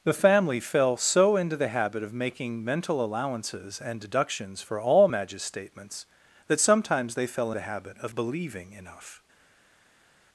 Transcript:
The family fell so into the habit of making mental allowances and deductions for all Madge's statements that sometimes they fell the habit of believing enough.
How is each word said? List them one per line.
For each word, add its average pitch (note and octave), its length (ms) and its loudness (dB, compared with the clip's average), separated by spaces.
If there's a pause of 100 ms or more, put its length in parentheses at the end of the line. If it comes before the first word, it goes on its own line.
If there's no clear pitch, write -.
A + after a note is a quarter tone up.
The D#3 100 2
family F#3+ 460 6
fell B2+ 380 2
so G3 380 4
into E3+ 200 0
the C#3+ 120 0
habit A2 340 -2
of G#2+ 100 -8
making A#2+ 540 -6
mental C#3+ 400 -2
allowances G#2+ 760 -6
and A#2 220 -8
deductions G#2+ 580 -4
for G#2+ 220 -6
all D#3+ 260 8
Madge's G2+ 380 -2
statements - 640 -12 (400)
that D#3 140 2
sometimes D3 540 2
they B2+ 120 -2
fell A#2 260 -4
the G#2+ 80 -6
habit G2 380 -10
of A#2+ 160 -10
believing A#2 580 -6
enough. F#2 500 -18 (1120)